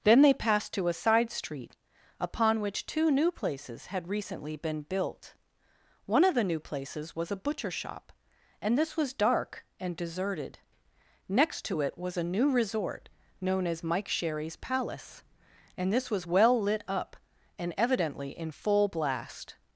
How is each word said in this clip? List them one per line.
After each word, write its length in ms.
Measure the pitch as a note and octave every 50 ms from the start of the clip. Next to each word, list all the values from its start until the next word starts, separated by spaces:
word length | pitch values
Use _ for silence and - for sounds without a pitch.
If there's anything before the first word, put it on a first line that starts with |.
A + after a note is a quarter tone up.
| _
Then 180 | G#3 A3+ C4
they 120 | D4 C#4+ C4+
passed 400 | C#4 - A3+ G#3 G#3 - - -
to 140 | G#3 F3
a 60 | F3 E3+
side 360 | - - A3+ A3 A3+ A#3+ A3+
street, 460 | - - - - D#3 C#3 A#2 - - _ _ _ _ _ _ _ _ _
upon 420 | F3 F3 - - A3+ A3 A3 A3
which 240 | G#3 G3+ G3 - -
two 260 | - - D#4 D#4+ D#4+
new 200 | C#4 C4+ D#4 F4
places 560 | - - - F3 C#3+ C3+ - - A#2 B2 -
had 200 | - F#3+ F#3 E3
recently 480 | E3+ G3+ G#3+ G3 - F3+ - - D3+ D#3
been 260 | D3 - D#3+ D#3 D3+
built. 520 | D3 _ F#3 G3 F3 C3+ - _ - - - _ _ _ _ _ _ _ _ _ _ _ _ _ _
One 180 | - G3+ C4+ E4+
of 120 | F#4+ D4+
the 80 | B3+ G#3
new 160 | F#3 E3 D#3
places 560 | _ - D#3 C#3 C3+ - - D#3 D3+ E3+ -
was 160 | D#3+ E3+ E3+
a 100 | G3+ F#3+
butcher 300 | _ C#4+ D4+ - - F#3
shop, 400 | E3 - - - - - _ - - _ _ _ _ _ _ _ _ _
and 160 | - G#3+ A#3
this 180 | C4 D#4+ - -
was 180 | - D4+ B3+ -
dark 520 | - G#3 A#3 B3+ D3+ B2 - - - - _ _ _
and 160 | F#3+ F3+ E3+
deserted. 640 | - F3 E3+ E3 F#3 F#3 G3+ G3 D#3+ C3+ - - - _ _ _ _ _ _ _ _ _ _ _ _ _
Next 360 | - F#3 A3+ D4+ D#4+ - - -
to 160 | - F#3+ D#3
it 160 | C#3+ C#3 -
was 200 | - F3+ F3+ F3
a 60 | F3+ E3+
new 260 | E3+ F3+ G3+ C4 D4
resort 600 | C4 B3 A3+ G3 - A3 G3 C3+ - - - - _ _ _ _ _ _
known 260 | F#3 F#3 F#3+ F#3+ F#3
as 160 | E3+ E3+ D#3+ -
Mike 240 | E3 E3 G3 G3+
Sherry's 480 | - - - F3 D#3+ D#3 D3+ D3+ D#3+ -
Palace, 680 | _ - - B3+ C4 A#3 C#3 A2+ C3+ - - - - _ _ _ _ _ _ - - - - _
and 160 | - F3+ F#3+ G3+
this 160 | B3+ - -
was 160 | A3 F#3 E3
well 360 | E3+ E3+ F#3 G#3+ A#3+ B3+ A#3
lit 240 | G3+ G3+ G#3+ G#3 -
up 300 | - G3 F3+ - _ - - _ _ _ _ _ _ _ -
and 140 | F3 F3 -
evidently 600 | - A3+ B3 C4 G3+ F3 D3+ - - C#3 C#3 -
in 140 | - E3 D#3+
full 360 | D3+ - - G#3+ G3+ G#3 G#3
blast. 680 | G3 - E3 D#3 C#3 C3 A#2 B2+ - - - - - - _ _ _ _